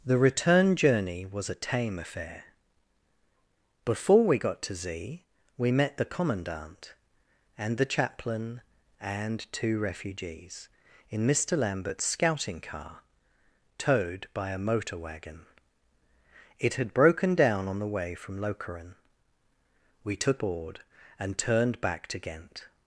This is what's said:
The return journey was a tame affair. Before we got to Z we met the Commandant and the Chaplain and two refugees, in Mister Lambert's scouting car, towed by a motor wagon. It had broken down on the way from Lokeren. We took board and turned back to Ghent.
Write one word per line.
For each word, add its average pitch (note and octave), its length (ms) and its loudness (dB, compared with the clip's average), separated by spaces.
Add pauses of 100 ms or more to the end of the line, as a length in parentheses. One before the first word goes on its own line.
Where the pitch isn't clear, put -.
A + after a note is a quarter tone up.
The B2+ 140 4
return F3 580 6
journey F#2+ 520 2
was G2 200 -6
a F#2+ 60 -6
tame A2+ 460 -4
affair. E2 460 -12 (1400)
Before F#3+ 380 6
we D#3+ 160 2
got F#2+ 240 -4
to G2 120 -8
Z F2 480 -8 (360)
we B2 120 4
met C#3 260 2
the A#2+ 120 -2
Commandant F2 880 -6 (600)
and A2 220 -2
the C3 80 4
Chaplain A#2 760 -4 (380)
and G#2 520 -4
two A2+ 260 0
refugees, F2+ 920 -8 (420)
in A2 160 0
Mister D3 280 2
Lambert's G2 500 -2
scouting C#3+ 560 -2
car, D2+ 420 -14 (760)
towed G2 560 0
by F#2+ 160 -4
a F#2+ 140 -6
motor G#2+ 340 -2
wagon. D#2+ 480 -14 (1120)
It - 160 2
had A#2+ 220 -6
broken E3 400 6
down G#2+ 320 4
on F#2+ 100 -4
the G#2 160 -4
way F2 220 -4
from G2 240 -12
Lokeren. F2+ 560 -8 (1080)
We G#2 120 -2
took - 260 0
board E2+ 440 -4 (400)
and G2 180 -2
turned A#2 420 2
back F2 280 -4
to F#2+ 100 -8
Ghent. E2 480 -14 (200)